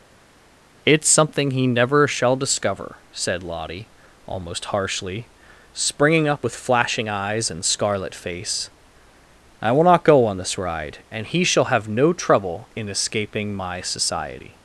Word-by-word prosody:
"It's 150 +1 +5
something 150 -2 +5
he 130 0 0
never 125 +4 +3
shall 125 +1 +1
discover," 135 0 -3
said 90 - -3
Lottie, 85 +4 -10 0.4
almost 90 -2 -9
harshly, 100 +2 -5 0.5
springing 155 +1 +2
up 145 -4 -2
with 120 -1 -4
flashing 120 -1 0
eyes 105 +2 -3
and 80 +3 -11
scarlet 100 -1 -1
face. 85 0 -5 0.9
"I - - 0
will 155 +5 +5
not 175 -1 +6
go 145 -7 +7
on 100 -4 -3
this 90 - -4
ride, 80 -6 -7
and 110 0 -8
he 175 +6 0
shall - - +4
have 110 -1 0
no 135 +11 +2
trouble - - -1
in 110 -2 -8
escaping 105 +1 -3
my 90 -1 -8
society." - - -4
110 Hz, 145 wpm, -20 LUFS, 95-140 Hz, 0.9 s, go